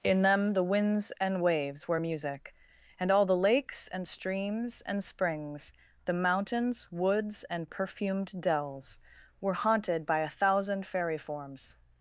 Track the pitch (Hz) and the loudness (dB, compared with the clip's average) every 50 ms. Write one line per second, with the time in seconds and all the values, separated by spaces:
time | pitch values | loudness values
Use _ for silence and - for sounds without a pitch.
0 | - 196 190 190 190 196 196 196 202 208 202 190 180 180 196 208 208 208 208 208 | 4 4 4 6 6 6 4 4 2 2 2 2 2 2 2 2 2 2 2 0
1 | 202 - - - 190 190 190 180 175 175 165 151 143 143 139 143 - - 170 160 | 0 -2 -2 -2 -2 0 0 2 4 4 4 4 0 -2 -6 -8 -4 -2 0 0
2 | 165 165 165 151 147 143 139 139 _ - - _ - _ _ _ _ - - - | 0 -2 -4 -2 -4 -6 -6 -6 _ -18 -20 _ -20 _ _ _ _ -20 -6 -2
3 | 185 185 196 202 202 190 185 180 185 202 233 285 269 - - - - - - 185 | 2 4 6 6 6 4 4 4 6 4 4 4 2 -2 -4 -4 -4 -4 -4 -6
4 | 180 - - - - 190 190 196 196 202 208 226 240 240 - - - - 196 202 | -6 -6 -6 -4 -4 -4 -2 -2 -2 -4 -4 -4 -4 -4 -6 -6 -4 -2 -2 -2
5 | 190 - - - 190 170 156 151 151 147 147 143 - - - _ - _ _ _ | -2 -4 -2 0 0 0 0 -2 -6 -8 -6 -8 -8 -8 -10 _ -20 _ _ _
6 | _ - 175 175 185 180 180 196 208 - 240 240 240 247 240 - - _ 175 170 | _ -2 -2 2 2 2 2 0 0 -2 -2 0 0 0 -2 -4 -8 _ -4 0
7 | 180 190 202 214 214 208 208 190 - - 170 170 160 - - - 190 185 - - | 2 2 2 2 0 -2 -4 -6 -4 -4 -4 -6 -6 -8 -4 -4 -4 -4 -4 -4
8 | 202 196 190 196 196 - - 180 - 180 160 147 147 143 135 139 - - - - | -2 -2 0 -2 -4 -4 -8 -2 0 2 2 2 0 -4 -6 -6 -6 -6 -6 -8
9 | - - - - - _ _ _ 185 196 185 170 - 220 226 220 214 - 170 160 | -12 -20 -20 -20 -20 _ _ _ -2 -2 -2 0 2 2 2 2 2 0 -2 -2
10 | 151 - 160 156 156 151 - - 196 196 190 202 196 196 202 196 185 - - 185 | 0 0 0 0 0 -2 -2 2 2 4 4 4 2 0 -4 -4 -6 -4 -4 -2
11 | 175 165 160 151 - - 147 147 143 139 135 131 - - - _ _ _ _ _ | -2 -2 -4 -4 -6 -8 -8 -8 -8 -10 -10 -8 -8 -8 -10 _ _ _ _ _